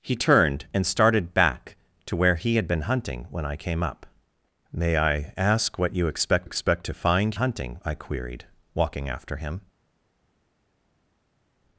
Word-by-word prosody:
He 125 - -2
turned 80 - +4
and 95 -1 +1
started 100 -2 +3
back 80 -9 +2 0.3
to - - -3
where 90 +1 +4
he 115 +8 -1
had 115 - +1
been 85 -2 -1
hunting 115 - -3
when 85 -3 -6
I 70 0 -4
came 85 +2 -4
up. 85 - -6 0.7
"May 85 0 0
I 75 -1 +1
ask 105 +3 +2
what 90 0 -1
you 90 -2 +1
expect 75 - +1
expect - - -1
to - - -5
find 95 +5 +1
hunting?" 100 - -3
I - - -4
queried, - - -8 0.3
walking 70 -1 -2
after 60 - -7
him. 80 +5 -8
85 Hz, 155 wpm, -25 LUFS, 75-100 Hz, 0.7 s, turned